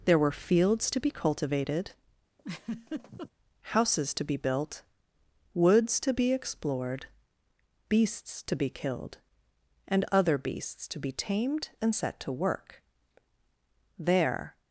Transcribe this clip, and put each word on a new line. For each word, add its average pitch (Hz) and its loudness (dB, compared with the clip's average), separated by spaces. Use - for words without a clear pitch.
There 170 6
were 147 4
fields 185 2
to - -2
be 285 0
cultivated, 147 -2
houses 214 0
to - -4
be 143 -2
built, 135 -4
woods 196 4
to 262 0
be 247 2
explored, 131 -4
beasts - 0
to - -2
be 135 0
killed - -6
and 196 2
other 170 4
beasts - -8
to - -10
be 135 -4
tamed 247 -4
and 226 2
set - -4
to - -6
work. 147 -4
There 156 0